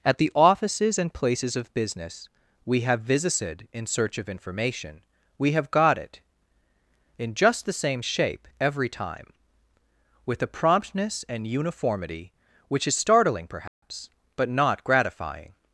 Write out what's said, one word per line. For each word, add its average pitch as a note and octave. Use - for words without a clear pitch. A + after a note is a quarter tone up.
At C3
the D#3
offices G3
and F3
places B2
of B2
business F#2
we B2
have A#2+
visited A2+
in A2+
search A2
of G#2+
information, F#2
we C#3
have D3+
got D#3
it -
in A#2
just A3
the G3+
same C3+
shape -
every C#3
time, -
with B2
a A#2+
promptness F3+
and A2+
uniformity G#2
which C#3
is C#3
startling, D#3+
perhaps, -
but B2+
not B2+
gratifying. F2